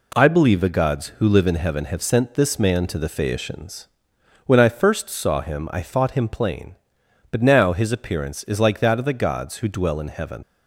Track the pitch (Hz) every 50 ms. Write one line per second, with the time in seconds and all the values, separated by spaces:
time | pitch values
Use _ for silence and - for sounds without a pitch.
0 | _ _ - 120 135 151 165 175 156 127 101 87 92 92 82 90 82 76 73 71
1 | - - - - 107 107 101 101 85 90 85 76 71 85 71 73 76 - 95 82
2 | - - - 120 127 123 - - 143 139 - - 107 95 90 90 90 87 - 80
3 | 73 78 - - 78 65 62 - - - 78 73 76 95 - - - _ _ _
4 | _ _ _ _ _ _ _ _ _ - 131 123 120 113 - - - 202 220 -
5 | - - - - - 98 76 69 - 87 73 73 78 - - 90 87 - - 131
6 | 131 127 - 135 120 110 - - 120 98 69 - - - 92 _ _ _ _ _
7 | _ _ _ _ _ _ - 107 117 135 139 131 101 90 87 90 113 107 120 -
8 | - - 95 78 71 69 73 - - - 104 98 110 110 101 - 120 117 113 117
9 | 127 147 135 120 - 85 67 62 65 76 - - - 107 - 95 90 82 73 78
10 | 76 73 - - 80 69 62 55 - _ _ _ _